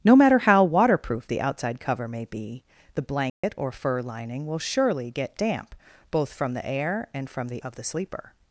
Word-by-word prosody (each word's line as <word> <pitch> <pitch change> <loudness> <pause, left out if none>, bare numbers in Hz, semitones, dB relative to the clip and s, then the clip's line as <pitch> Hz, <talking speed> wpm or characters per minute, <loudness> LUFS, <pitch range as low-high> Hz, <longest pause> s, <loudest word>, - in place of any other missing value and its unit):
No 230 +5 +10
matter 265 -1 +9
how 200 -4 +8
waterproof 175 - +3
the - - -3
outside 125 -3 -3
cover 125 -4 -3
may 115 0 -8
be, 110 +3 -11 0.3
the 155 - -1
blanket 140 +7 -3
or 135 -2 -4
fur 125 0 -2
lining 120 +3 -8
will 160 +1 -4
surely 190 - 0
get 135 +1 -6
damp, 215 0 -3 0.3
both 150 -4 -1
from 135 -3 -3
the 125 - -6
air 155 - -2
and 135 -1 -7
from 130 -2 -6
the 120 -1 -9
of 130 -2 -10
the - - -13
sleeper. 175 +4 -6
135 Hz, 195 wpm, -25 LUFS, 125-185 Hz, 0.3 s, No